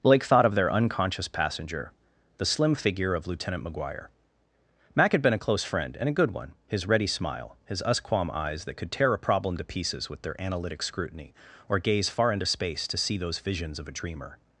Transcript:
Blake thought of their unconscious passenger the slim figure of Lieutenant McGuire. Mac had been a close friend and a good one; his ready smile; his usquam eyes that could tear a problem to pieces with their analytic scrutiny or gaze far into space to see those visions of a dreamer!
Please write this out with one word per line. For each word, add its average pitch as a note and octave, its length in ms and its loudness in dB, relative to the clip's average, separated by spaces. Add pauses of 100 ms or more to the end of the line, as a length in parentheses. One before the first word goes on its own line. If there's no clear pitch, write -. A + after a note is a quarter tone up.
Blake C3+ 200 8
thought B2 240 6
of G#2 80 2
their F#2 160 4
unconscious G2 560 0
passenger D#2+ 640 -4 (480)
the - 60 0
slim D#3 280 2
figure F#2+ 400 0
of E2 140 -2
Lieutenant F2+ 360 -4
McGuire. D#2 440 -8 (880)
Mac F3+ 160 6
had E3+ 100 4
been C3 120 6
a G#2+ 120 -2
close G#2 180 2
friend C#2 360 -2
and C#3 100 0
a D3+ 100 0
good C#3+ 120 4
one; D2 220 -8 (140)
his F#2+ 200 -2
ready G#2+ 180 4
smile; B1+ 500 -4 (120)
his F#2+ 180 -6
usquam G2 460 0
eyes D#2 340 -4
that C2+ 120 -8
could - 140 -8
tear C3 220 2
a G2+ 60 -2
problem F#2+ 380 0
to F2+ 60 -6
pieces - 460 -6
with - 140 -12
their - 180 -6
analytic F2 400 -4
scrutiny - 540 -8 (340)
or G2+ 80 2
gaze G#2 320 2
far A#2 220 2
into G2 160 0
space - 400 -4
to G#2 100 -2
see - 180 -2
those F2 220 -4
visions E2 400 -4
of D2 100 -10
a D2 40 -12
dreamer! D2+ 480 -10 (200)